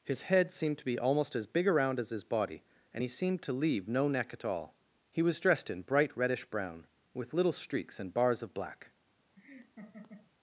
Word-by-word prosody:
His 135 - -3
head 185 -1 +4
seemed 155 -4 -2
to - - -18
be 120 -2 -1
almost 140 +4 +2
as 110 - -1
big 170 - +1
around 135 -8 +4
as 115 - -4
his 110 -4 -5
body, - - -2 0.3
and 115 - -3
he 125 - 0
seemed 185 +8 -2
to 135 - -3
leave 130 - 0
no 130 +5 +2
neck 130 -5 -1
at - - -12
all. - - -4 0.4
He 165 - 0
was 170 -1 +2
dressed 170 -5 +4
in 90 - -5
bright 140 +7 +3
reddish 125 0 0
brown, 90 -6 -6 0.3
with 125 +2 -8
little 180 0 +4
streaks - - -5
and 95 -3 -8
bars 120 -1 +3
of - - -11
black. - - -9
130 Hz, 200 wpm, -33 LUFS, 120-160 Hz, 0.4 s, head